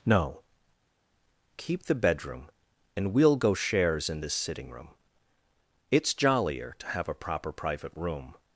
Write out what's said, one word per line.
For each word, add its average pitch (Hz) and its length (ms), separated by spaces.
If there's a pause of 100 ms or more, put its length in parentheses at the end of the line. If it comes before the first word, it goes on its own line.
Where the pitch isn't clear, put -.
No, 92 360 (1160)
keep - 280
the 160 100
bedroom, 80 560 (440)
and 98 200
we'll 147 220
go 113 180
shares 87 560
in 78 100
this 76 140
sitting 67 380
room. 60 180 (1000)
It's 151 240
jollier 87 640
to - 80
have 85 200
a 78 80
proper 78 380
private 78 420
room." 78 420 (180)